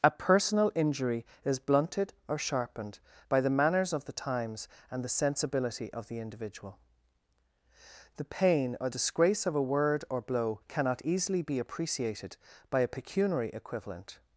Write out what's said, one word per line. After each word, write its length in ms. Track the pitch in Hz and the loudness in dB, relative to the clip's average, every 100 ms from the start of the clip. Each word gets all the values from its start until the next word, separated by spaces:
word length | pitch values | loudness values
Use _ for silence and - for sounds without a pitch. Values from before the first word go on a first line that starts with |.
A 60 | 151 | 4
personal 600 | - - 190 - 208 214 | 4 4 4 6 2 2
injury 520 | 165 151 135 127 117 - - | 2 2 2 0 -2 -6 -6
is 140 | - 131 | -2 -2
blunted 540 | - 139 160 - 196 _ - | 4 4 4 -2 -4 _ -6
or 120 | 147 | -4
sharpened 600 | - 135 120 - 104 - _ - _ | -2 -2 -4 -6 -10 -10 _ -20 _
by 140 | 135 | 2
the 80 | 135 | 4
manners 440 | 135 151 185 185 | 4 4 2 0
of 120 | 147 | -4
the 80 | - | -6
times 560 | - 143 127 113 110 - - - | -10 -4 -4 -4 -8 -14 -18 -10
and 140 | 127 | -6
the 60 | 123 | -4
sensibility 840 | - 143 143 139 135 123 - 113 | 0 0 0 -2 0 -2 -4 -8
of 140 | 113 117 | -8 -8
the 120 | 117 | -8
individual: 600 | 110 110 107 - 98 - _ _ _ _ _ _ _ _ _ _ - - - | -8 -8 -10 -10 -14 -16 _ _ _ _ _ _ _ _ _ _ -20 -20 -20
the 80 | - | -12
pain 540 | 143 - 185 156 127 120 | -10 2 4 4 2 -2
or 100 | 127 | -4
disgrace 540 | 120 - - 170 208 185 | -2 -4 4 4 4 0
of 100 | 147 | 0
a 60 | |
word 420 | 131 143 147 147 - | 0 2 2 0 -2
or 100 | 127 | -6
blow 400 | - 123 113 110 - | -2 0 0 -4 -6
cannot 380 | - 131 123 151 | -2 0 0 -2
easily 360 | 185 - 185 | -2 0 -2
be 160 | 151 135 | -2 -4
appreciated 800 | 113 - 165 - 117 104 95 - - - _ | -4 -6 -6 -2 -4 -4 -10 -14 -20 -20 _
by 120 | 135 | 0
a 120 | 123 | 0
pecuniary 560 | - - - 202 156 113 | -2 -4 -2 0 0 -2
equivalent. 680 | - - 117 104 87 101 - _ | -6 -8 -8 -8 -12 -12 -20 _